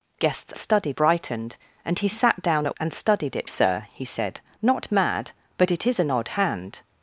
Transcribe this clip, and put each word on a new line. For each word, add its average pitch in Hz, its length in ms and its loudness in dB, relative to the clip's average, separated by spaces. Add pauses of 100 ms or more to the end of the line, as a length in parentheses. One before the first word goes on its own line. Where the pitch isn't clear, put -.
(180)
Guest's - 360 -2
studied 180 420 0
brightened, 131 640 0 (260)
and 180 140 -2
he 202 100 0
sat - 360 0
down 151 240 2
at - 140 -2
and 160 140 -2
studied - 420 0
it - 140 -4
sir," 104 480 0
he - 120 -8
said: 104 360 -4 (200)
"not 254 300 0
mad; 127 400 0 (260)
but 180 140 4
it 180 160 0
is 240 140 2
an 151 100 2
odd 123 180 0
hand." 107 540 -4 (200)